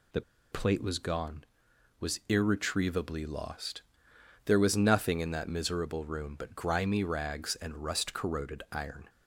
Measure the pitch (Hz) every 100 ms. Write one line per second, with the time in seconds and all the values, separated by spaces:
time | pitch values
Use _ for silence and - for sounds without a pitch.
0 | _ - - _ _ - 101 98 95 87
1 | - 82 78 76 _ _ _ _ _ _
2 | 85 - - 104 104 101 - 98 92 90
3 | 82 80 78 71 - - - - _ _
4 | _ - - - - 104 101 101 104 107
5 | - 85 82 80 - 85 85 87 80 80
6 | 76 78 73 73 - - 87 85 95 101
7 | 92 78 73 73 78 - 82 73 73 80
8 | - - 92 78 69 73 - 76 71 73
9 | - _